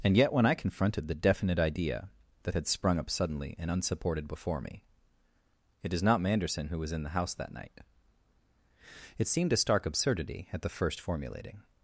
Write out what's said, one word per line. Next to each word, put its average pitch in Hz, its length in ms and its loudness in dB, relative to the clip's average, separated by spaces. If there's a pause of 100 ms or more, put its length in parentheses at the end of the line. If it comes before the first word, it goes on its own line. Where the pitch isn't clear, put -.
And 98 140 6
yet 131 160 4
when 127 120 6
I 143 100 4
confronted 98 520 0
the 82 80 -2
definite 90 440 4
idea 80 500 0 (340)
that 98 100 -4
had 87 140 0
sprung 90 300 2
up 76 120 -4
suddenly 76 500 -2
and 85 120 -2
unsupported 85 580 -2
before 78 320 -4
me, - 240 -10 (1000)
It 87 120 -2
is 85 80 0
not 107 180 6
Manderson 90 480 0
who 82 100 -4
was 80 140 -4
in 80 120 -4
the 73 60 -6
house 87 240 -2
that - 180 -8
night - 200 -14 (1500)
it 113 100 0
seemed 170 240 2
a 113 40 4
stark 104 300 2
absurdity 85 680 -2
at 80 100 -6
the - 80 -4
first - 300 -2
formulating. 78 600 -8 (240)